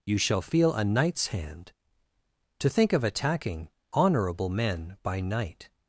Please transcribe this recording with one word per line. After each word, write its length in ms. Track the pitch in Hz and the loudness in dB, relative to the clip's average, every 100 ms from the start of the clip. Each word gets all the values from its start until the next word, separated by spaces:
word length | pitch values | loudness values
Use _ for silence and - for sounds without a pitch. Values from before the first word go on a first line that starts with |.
You 120 | - 104 | 0 0
shall 240 | - 101 | 2 -2
feel 340 | - 165 165 | 0 2 2
a 120 | 110 | 2
knight's 440 | 104 110 165 - - | 0 2 2 -2 -6
hand. 440 | 98 76 80 87 _ _ _ _ _ _ _ _ _ | -6 -8 -12 -18 _ _ _ _ _ _ _ _ _
To 100 | 139 | 0
think 260 | - 220 | 2 4
of 120 | 165 | 4
attacking 640 | 113 - 139 165 110 82 80 _ _ | 0 0 -2 -2 -4 -8 -10 _ _
honorable 560 | 139 190 143 92 87 92 | 2 4 4 0 -2 -2
men 480 | 98 113 85 82 95 | 0 0 -2 -6 -8
by 180 | 95 95 | -4 -2
night! 480 | 92 110 92 - - _ | -2 -2 -4 -10 -20 _